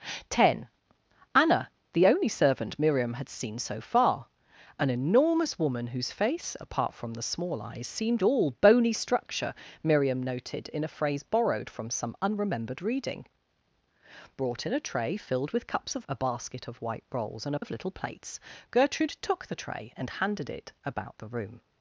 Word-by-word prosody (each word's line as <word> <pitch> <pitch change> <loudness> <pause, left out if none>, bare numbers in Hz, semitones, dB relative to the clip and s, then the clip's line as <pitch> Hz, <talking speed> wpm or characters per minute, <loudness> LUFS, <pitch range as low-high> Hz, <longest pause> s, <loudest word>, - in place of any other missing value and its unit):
Ten - - +5 0.7
Anna, - - +6 0.2
the - - +7
only 370 - +5
servant 140 - +2
Miriam 135 -6 +3
had 130 +2 -8
seen 115 -2 -7
so - - -4
far - - +3 0.5
an 140 - +3
enormous 260 - +4
woman 125 -7 0
whose 125 +1 -3
face, 250 - -1
apart - - -2
from 115 -1 -8
the 115 - -8
small 170 -1 -3
eyes, 115 +3 -9
seemed 225 - -1
all 175 - +3
"bony 230 +3 +9
structure," 245 +3 -1 0.3
Miriam 140 -5 +3
noted 125 -1 -6
in 150 - -3
a 155 - -4
phrase 145 -2 -1
borrowed 225 +8 +1
from 115 -1 -9
some 120 -2 -2
unremembered 195 - -2
reading 245 +7 -3 1.1
brought 125 -3 -3
in - - -2
a 285 - +2
tray 200 - -2
filled 135 -7 -3
with 235 0 -2
cups - - -3
of 265 - -7
a 135 - -2
basket 125 0 -4
of 120 +1 -12
white 115 -1 -6
rolls 110 -4 -5
and 145 0 -2
a 145 - -3
of - - -11
little 185 - -5
plates. - - -9 0.3
Gertrude 285 +5 +3
took 390 -3 -2
the - - -6
tray - - -9
and - - -6
handed 195 +1 -2
it - - -11
about - - -7
the 110 - -13
room. 115 0 -7
145 Hz, 170 wpm, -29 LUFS, -, 1.1 s, bony